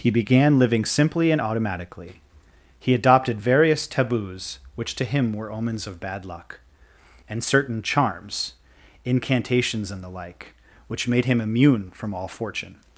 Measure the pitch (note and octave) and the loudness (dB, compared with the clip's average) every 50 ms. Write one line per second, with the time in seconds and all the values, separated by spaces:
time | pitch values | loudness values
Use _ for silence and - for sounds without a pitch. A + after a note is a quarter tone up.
0 | - B2 G#2+ A#2 G#2 - C3 B2+ C#3+ D3+ D3 C3 B2+ A#2 A#2 A2+ G#2+ - - - | 2 2 2 2 4 4 6 6 6 6 6 6 6 4 4 0 0 0 2 2
1 | D3+ D#3 - E3+ E3 D#3+ D#3 D3+ A#2 G#2+ A2+ A2+ A2+ G#2 F#2 F2 F2 - - - | 2 2 2 0 0 2 0 0 0 -2 -2 -2 -2 -2 -4 -6 -8 -12 -14 -16
2 | F2+ F2 - - _ _ _ - _ _ _ _ _ _ _ _ - B2+ B2+ A#2 | -16 -16 -18 -20 _ _ _ -20 _ _ _ _ _ _ _ _ 0 0 0 4
3 | - C3 B2+ C3 - - A#2 G#2 G2+ B2 B2+ C#3+ D#3+ D#3+ D3+ D3 - - - - | 6 6 6 6 4 0 -4 -2 0 2 4 4 4 4 2 0 -4 -4 -2 -2
4 | C3 A2+ A#2+ A2+ G2+ F#2 F#2 F#2 - - - - - - _ - A#2 - - - | 0 0 0 -4 -4 -6 -10 -12 -12 -12 -14 -14 -18 -16 _ -10 -8 -8 -6 -6
5 | C3 G#2 A2+ C#3+ B2+ A2+ G#2+ G#2+ A2 G#2 G#2+ A2 A2+ A#2 A2+ G#2+ - G#2+ F#2 E2+ | -6 -2 0 0 0 0 -2 -4 -8 -8 -8 -6 -6 -6 -6 -6 -8 -10 -10 -10
6 | F#2+ F#2+ F#2+ G2+ F#2 F#2+ F2 E2+ - _ - - _ _ _ _ - _ _ _ | -10 -8 -8 -8 -10 -12 -14 -14 -16 _ -20 -20 _ _ _ _ -20 _ _ _
7 | _ _ _ _ _ - G#2+ A#2 - - - C#3 C#3+ B2+ A#2 A2 G2+ - - D3 | _ _ _ _ _ -8 -8 -6 -2 2 2 2 2 0 -6 -6 -6 -2 0 2
8 | C3+ G#2+ F2 F2 - G2+ - - - - - _ _ _ _ _ - - _ _ | 2 2 0 -6 -12 -12 -8 -8 -8 -10 -12 _ _ _ _ _ -20 -20 _ _
9 | _ B2 B2+ B2+ - - C3 B2 G#2 - B2 B2 B2 - - A2 G#2 F#2 G2+ F#2 | _ -2 -2 -2 0 0 -2 -2 0 0 0 0 0 0 -4 -4 -6 -6 -8 -10
10 | F#2 F2+ F#2 F2+ F2+ F2 F2 _ - - _ _ _ _ _ - _ _ A#2 - | -12 -12 -12 -12 -12 -14 -14 _ -20 -20 _ _ _ _ _ -20 _ _ -8 -4
11 | - B2 A#2+ B2 B2 C3 B2+ A#2 A2 G#2+ A2 A#2 C#3 D3 C3 G#2+ G2 F2+ - - | -2 2 2 2 4 4 2 2 0 0 2 4 6 6 6 4 -2 -8 -12 -8
12 | - G#2+ G2 F#2 F#2 F2+ - - A2+ G#2 - - - F#2+ F#2 - _ _ _ | -8 -6 -6 -6 -8 -10 -8 -8 -8 -6 -6 -8 -12 -12 -18 -20 _ _ _